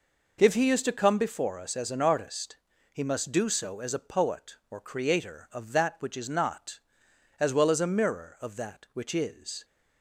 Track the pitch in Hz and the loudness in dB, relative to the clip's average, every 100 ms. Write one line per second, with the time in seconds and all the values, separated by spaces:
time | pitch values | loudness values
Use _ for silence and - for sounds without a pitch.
0 | _ _ _ - 202 208 262 254 254 240 | _ _ _ 6 6 6 2 2 0 2
1 | 202 208 214 - 120 90 92 127 117 127 | 2 4 -2 -2 -4 -4 -8 -6 -6 0
2 | 151 147 98 - - - _ _ _ - | 2 2 -2 -12 -12 -16 _ _ _ -6
3 | 139 131 - 143 226 - 101 98 123 131 | -2 -2 0 0 0 -2 -4 -8 -6 -6
4 | _ 185 147 85 - - _ 104 - 131 | _ 0 0 -2 -12 -20 _ -16 -10 -4
5 | 131 175 104 76 - 123 110 143 165 - | 0 0 -2 -18 -14 -12 0 2 2 -2
6 | 135 131 120 156 143 - - - _ _ | -8 -8 -4 -2 -2 -4 -14 -16 _ _
7 | _ _ _ _ 147 135 151 156 175 196 | _ _ _ _ 2 4 4 4 2 2
8 | 208 92 82 - 123 101 110 - - 123 | 0 -2 -10 -12 -10 -8 -10 -12 -10 -8
9 | 120 165 127 - - - - _ _ _ | -4 -2 -2 -6 -12 -12 -14 _ _ _